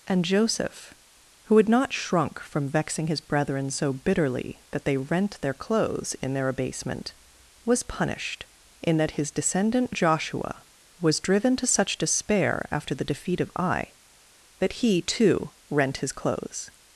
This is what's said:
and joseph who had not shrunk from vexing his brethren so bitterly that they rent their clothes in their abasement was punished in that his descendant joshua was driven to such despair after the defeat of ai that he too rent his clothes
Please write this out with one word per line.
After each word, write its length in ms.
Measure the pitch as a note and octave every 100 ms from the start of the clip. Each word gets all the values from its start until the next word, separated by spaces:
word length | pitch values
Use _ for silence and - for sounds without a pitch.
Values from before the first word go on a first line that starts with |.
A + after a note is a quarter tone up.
| -
and 180 | F#3
joseph 680 | E3+ G3 A3+ - - - - - - - - -
who 140 | - A3
had 120 | G#3
not 240 | A#3 C4
shrunk 460 | - - F3+ C#3+ -
from 280 | - D3+ C#3
vexing 400 | D3+ D#3 - D#3+
his 140 | D3
brethren 480 | - D3 C#3+ C3+ C3+
so 240 | C3+ D3
bitterly 680 | C3 F#3 F#3 C#3+ B2 - - -
that 140 | D3
they 120 | - C3+
rent 420 | C3+ E3+ G3+ -
their 120 | C#3
clothes 640 | C3+ - A3 F3 - - -
in 120 | C3
their 160 | C3+ C3
abasement 640 | C3 C3 - C3 - - - - - - -
was 180 | A3+ B3
punished 600 | - - E3 - - - - _ - -
in 160 | - D#3+
that 140 | D#3
his 200 | - D3
descendant 600 | - - F3+ G#3+ B3+ B3
joshua 720 | - E3+ D#3+ - - - - - - _ -
was 200 | E3 D3+
driven 360 | - G3 B3+ B3+
to 100 | B3
such 320 | - G3 -
despair 680 | D#3+ - - G#3 B2+ - -
after 240 | D3 -
the 100 | C#3+
defeat 340 | D3+ C#3+ - F3
of 120 | -
ai 380 | - F3 E2+ - - - - - - _ -
that 140 | F#3+
he 280 | - A#3+ F3+
too 500 | - - G#3+ C3 D3+ - _
rent 280 | D3 C3+ -
his 140 | C#3
clothes 600 | - C#3 - - - - - -